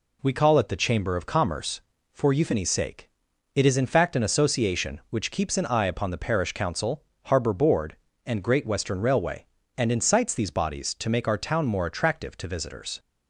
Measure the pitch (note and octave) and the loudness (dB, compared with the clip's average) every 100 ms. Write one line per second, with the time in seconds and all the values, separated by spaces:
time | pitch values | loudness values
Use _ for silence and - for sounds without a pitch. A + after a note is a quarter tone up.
0 | _ _ C3+ C3 D3+ D3+ A2+ F#2+ - A2+ | _ _ -4 4 6 6 4 -2 0 2
1 | F#2+ F2+ - D#3+ B2 C#2 - - _ _ | 2 -2 0 0 0 -2 -6 -10 _ _
2 | _ - C#3+ C#3 E3 G#2+ E2+ - C#2+ - | _ 0 2 2 0 0 -2 -2 -4 -8
3 | - _ _ _ _ - C#3 C3 B2+ E3 | -20 _ _ _ _ 2 4 4 2 2
4 | F3 C3+ G#2+ - D3 - G#2 F2 - D2+ | 2 0 0 2 0 2 0 0 -6 -8
5 | _ A2+ - - G3 - D#3+ A#2+ G2 E2 | _ -6 -4 -4 -2 -2 0 0 0 -2
6 | G2 E2+ - G#2+ F2 - F#2+ E2+ G#2+ D3 | -4 -4 0 0 0 -2 -4 -2 -4 -6
7 | _ _ - C3+ A2+ F#2 D3+ F#2+ D#2 - | _ _ 0 2 2 2 4 2 -2 -12
8 | _ _ - A2 F#2 C3+ A2 G2+ - F#2 | _ _ -6 -4 2 0 0 -4 -2 -2
9 | A2+ B2+ E2 - _ _ _ - A#2 A#2+ | 2 2 0 -6 _ _ _ -2 0 0
10 | - A3+ B3 - G2 - D#2+ C#2+ C#2 - | 2 2 0 -2 -2 0 -2 -4 -8 -6
11 | - A#2+ A2+ G#2+ - D#3+ C#3 G2+ E2+ - | -2 0 0 -4 -2 -2 0 0 -2 0
12 | E3 - C2+ - F2 F2 D2 A1+ - - | -2 0 -10 -10 -8 -6 -8 -10 -12 -12
13 | _ _ | _ _